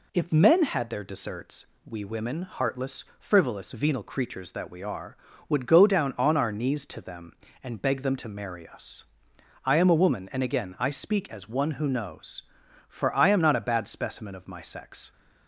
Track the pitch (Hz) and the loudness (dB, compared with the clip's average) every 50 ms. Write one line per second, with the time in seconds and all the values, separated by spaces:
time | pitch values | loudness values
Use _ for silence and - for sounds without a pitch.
0 | _ _ _ 180 165 - 165 156 170 233 330 381 330 - - 139 120 110 117 104 | _ _ _ -4 0 2 4 6 8 8 8 6 4 0 0 -4 -4 -2 -4 -6
1 | 101 92 98 - - 104 92 87 87 - - - - _ _ _ _ 123 117 107 | -6 -6 -6 -6 -4 -6 -6 -8 -10 -12 -12 -12 -12 _ _ _ _ -8 -8 -6
2 | 101 98 113 110 110 117 135 165 185 185 - - 127 113 - 123 127 135 - - | -6 -4 -6 -4 -4 -4 -4 -6 -6 -8 -4 -2 -2 -2 0 -4 -6 -6 -6 -10
3 | - - _ _ - - 214 196 156 127 107 101 95 - - 110 135 156 143 120 | -10 -14 _ _ -2 4 4 4 4 4 -2 -2 -4 -6 -4 0 0 0 0 0
4 | 98 - - 139 127 - - 95 90 - - 107 90 - 92 90 95 104 98 82 | -4 -6 -4 -4 -4 -4 -4 -12 -12 -8 -8 -8 -8 -8 -10 -8 -6 -6 -6 -6
5 | 85 101 - _ - - - - - _ 156 139 127 - 160 170 196 202 202 170 | -8 -12 -16 _ -20 -20 -20 -20 -4 _ -2 0 4 6 8 8 8 8 6 2
6 | 147 135 - - 127 147 165 151 123 110 104 104 120 131 147 147 - - - - | 0 0 -2 0 2 2 2 2 0 0 -2 -2 0 0 0 0 -2 -4 -6 -10
7 | 98 95 90 85 85 85 - _ - - - _ - 127 117 101 - 135 143 131 | -10 -10 -12 -12 -12 -16 -18 _ -20 -20 -20 _ -10 -8 -8 -4 -2 -2 -2 0
8 | 131 135 135 - - 113 101 104 101 95 90 87 85 - - - - - - - | -2 -2 -2 -2 -4 -8 -8 -8 -8 -8 -8 -12 -14 -16 -16 -14 -12 -10 -10 -12
9 | - _ _ _ _ _ _ - _ _ _ - _ 135 139 160 180 185 170 156 | -12 _ _ _ _ _ _ -20 _ _ _ -8 _ 2 4 6 6 6 6 6
10 | 180 175 123 95 92 101 - 131 131 120 139 123 101 92 92 - 120 139 143 - | 6 4 4 0 -4 -6 -4 -2 -2 0 0 -2 -2 -4 -4 -2 -2 -2 -2 -2
11 | - - 214 202 196 - - 101 - - 113 131 143 156 147 113 151 139 131 120 | -2 0 -2 -2 -2 -4 -12 -12 -10 -4 -2 -2 0 0 -2 -2 -2 0 0 -2
12 | 104 90 80 82 - - - - - _ _ _ _ _ - - _ _ - - | -4 -6 -10 -12 -14 -12 -12 -12 -14 _ _ _ _ _ -20 -20 _ _ -6 -2
13 | 143 127 - 135 147 185 208 185 165 156 135 - 104 120 117 113 107 - - - | -2 0 4 4 4 4 6 4 4 4 2 2 0 0 0 0 0 -2 -4 -4
14 | 127 107 - - 113 104 95 92 - - 92 87 - - - 90 - _ - - | -4 -4 -4 -6 -8 -10 -10 -10 -12 -12 -12 -8 -8 -8 -8 -8 -10 _ -10 -10
15 | - - _ _ _ _ _ _ _ | -10 -10 _ _ _ _ _ _ _